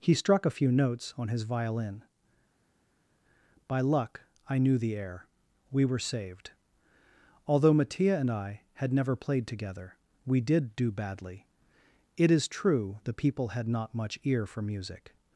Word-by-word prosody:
He 170 -2 +5
struck 195 -1 +4
a - - +4
few 140 -4 +1
notes 125 -2 +1
on 120 -2 -5
his 115 0 -2
violin. 115 -2 -4 1.6
By 130 0 0
luck 135 -3 0 0.3
I 135 - -1
knew 130 0 +5
the 115 -2 -2
air. 95 -3 -10 0.4
We 135 0 +3
were 130 -2 +1
saved. 100 -3 -6 0.9
Although 150 +1 +6
Mattia 185 +6 +3
and 125 -4 0
I 100 -1 -6
had 135 -2 -2
never 135 -2 +2
played 130 -4 -2
together, 95 -5 -10 0.3
we 130 0 +3
did 130 -3 +1
do 120 -2 +1
badly. 95 -3 -9 0.7
It 170 0 +5
is 155 -5 +5
true 110 - 0
the 120 - -4
people 135 -1 -1
had 115 +2 -5
not 115 0 -3
much 110 -2 -5
ear 130 -6 +1
for 110 - -10
music. 105 - -8
120 Hz, 155 wpm, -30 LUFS, 105-135 Hz, 1.6 s, Although